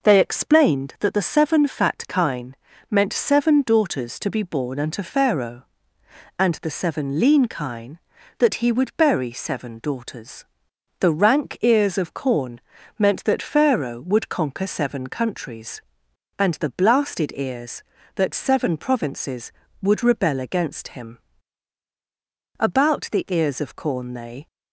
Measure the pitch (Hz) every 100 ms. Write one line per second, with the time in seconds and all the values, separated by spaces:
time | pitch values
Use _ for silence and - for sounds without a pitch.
0 | - 202 - - - 311 262 135 139 -
1 | 196 202 - 294 302 311 285 - 190 -
2 | - 190 156 127 123 - _ - _ 202
3 | 208 - - 285 311 294 262 226 202 -
4 | 120 - 196 220 - 147 123 131 156 -
5 | 180 277 269 160 120 120 _ _ _ _
6 | _ - - - 185 160 160 - 175 151
7 | 139 139 254 302 247 - 143 117 117 165
8 | _ _ - _ 240 - 240 233 262 -
9 | 311 165 127 - - 131 123 113 151 135
10 | 120 123 110 - - _ _ _ _ _
11 | 180 156 208 285 - - 247 220 202 185
12 | 180 - 269 185 127 120 _ - - -
13 | 202 185 - 196 - 294 302 214 127 120
14 | 165 208 - - 147 - 190 - 143 139
15 | 127 - 226 - - 113 113 - _ _
16 | _ _ _ - 196 - 143 - 196 262
17 | 277 - 151 - 135 123 120 - _ _
18 | _ - 190 - - 262 190 165 - 262
19 | 143 - - 123 - _ _ _ 190 208
20 | 240 233 170 135 131 180 170 - - 135
21 | 113 117 _ _ _ _ _ _ _ _
22 | _ _ _ _ _ _ 214 262 294 262
23 | - 196 - 175 156 139 143 - 156 127
24 | 123 123 117 123 - _ _